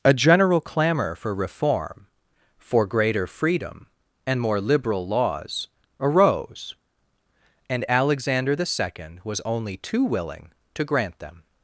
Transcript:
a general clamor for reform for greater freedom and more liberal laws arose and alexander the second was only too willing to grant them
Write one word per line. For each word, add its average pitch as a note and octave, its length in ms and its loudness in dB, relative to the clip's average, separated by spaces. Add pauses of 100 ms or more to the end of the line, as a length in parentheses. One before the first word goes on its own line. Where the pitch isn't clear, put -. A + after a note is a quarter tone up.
a C#3 100 6
general E3+ 480 4
clamor D3+ 520 -2
for G2+ 220 -6
reform F#2+ 720 -4 (500)
for A2 300 2
greater G#2+ 400 0
freedom C#3 580 -4 (400)
and C3 160 -2
more G#2+ 180 0
liberal G#2+ 480 0
laws G2 600 -2 (320)
arose C#3+ 760 2 (960)
and B2 180 -4
alexander C3 680 0
the F3 100 -4
second F2 580 -6
was G#2+ 200 -6
only A2+ 320 -4
too A#3+ 280 -2
willing E2 460 -4 (240)
to D3+ 120 -4
grant A#2+ 340 -2
them E2 240 -14 (200)